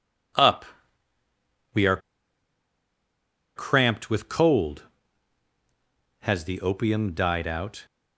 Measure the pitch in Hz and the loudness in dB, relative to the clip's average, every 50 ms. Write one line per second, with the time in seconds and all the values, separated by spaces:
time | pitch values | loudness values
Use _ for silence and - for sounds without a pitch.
0 | _ _ _ _ _ _ _ - 139 120 - - - - - _ _ _ _ _ | _ _ _ _ _ _ _ 4 4 4 4 0 -14 -20 -20 _ _ _ _ _
1 | _ _ _ _ _ _ _ _ _ _ _ _ _ _ _ 110 98 95 95 90 | _ _ _ _ _ _ _ _ _ _ _ _ _ _ _ 2 2 2 2 0
2 | _ _ _ _ _ _ _ _ _ _ _ _ _ _ _ _ _ _ _ _ | _ _ _ _ _ _ _ _ _ _ _ _ _ _ _ _ _ _ _ _
3 | _ _ _ _ _ _ _ _ _ _ _ - - - - 135 127 120 110 - | _ _ _ _ _ _ _ _ _ _ _ -16 -4 0 2 4 4 2 0 -2
4 | - - 113 101 - _ - - 160 165 147 110 82 76 73 - - _ _ _ | -4 -4 -4 -4 -4 _ 0 2 4 4 4 2 0 -2 -8 -12 -18 _ _ _
5 | _ _ _ _ _ _ _ _ _ _ _ _ _ _ _ _ _ _ _ _ | _ _ _ _ _ _ _ _ _ _ _ _ _ _ _ _ _ _ _ _
6 | _ _ _ _ - - 104 87 80 92 92 92 92 92 98 - 117 107 107 107 | _ _ _ _ -2 -2 -2 -2 -4 -8 -8 -4 -4 -4 -4 -2 -2 -2 -2 -2
7 | 110 98 85 90 92 87 85 85 80 82 82 82 90 110 - - - _ _ _ | -4 -4 -4 -2 -2 -2 -2 -4 -4 -6 -6 -6 -8 -10 -12 -18 -20 _ _ _
8 | _ _ _ | _ _ _